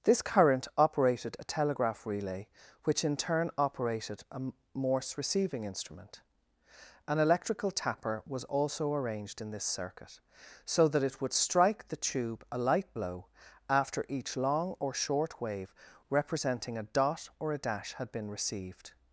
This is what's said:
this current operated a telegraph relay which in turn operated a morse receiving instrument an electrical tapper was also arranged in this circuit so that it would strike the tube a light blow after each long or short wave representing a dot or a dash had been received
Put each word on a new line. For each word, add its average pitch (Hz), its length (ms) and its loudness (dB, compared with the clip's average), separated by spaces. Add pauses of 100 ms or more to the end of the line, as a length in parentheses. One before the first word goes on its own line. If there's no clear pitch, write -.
this 240 200 6
current 139 440 6 (100)
operated 127 600 4
a - 60 -12
telegraph 131 640 -2
relay 101 420 -4 (360)
which 156 200 2
in 147 100 2
turn 165 400 0
operated 117 760 -2
a 131 200 -4 (220)
morse 131 420 0
receiving 147 480 -2
instrument - 580 -10 (880)
an 151 120 0
electrical 175 500 2
tapper 110 560 -2
was 131 200 -6
also 147 500 0
arranged 110 460 -4
in 107 100 -6
this 104 140 -6
circuit - 540 -8 (460)
so 160 220 4
that 143 160 2
it 135 180 -2
would 131 120 -2
strike - 560 2
the - 120 -8
tube 117 500 -4
a 123 60 -4
light 135 380 0
blow 90 340 -6 (420)
after 135 400 0
each 135 280 -6
long 151 420 0
or 135 160 -2
short 147 460 -2
wave 101 340 -6 (340)
representing 127 720 -2
a 104 60 -6
dot 143 440 0 (120)
or 156 100 -2
a 147 80 -2
dash 107 360 -6
had 123 180 -8
been 107 180 -6
received 95 600 -8 (200)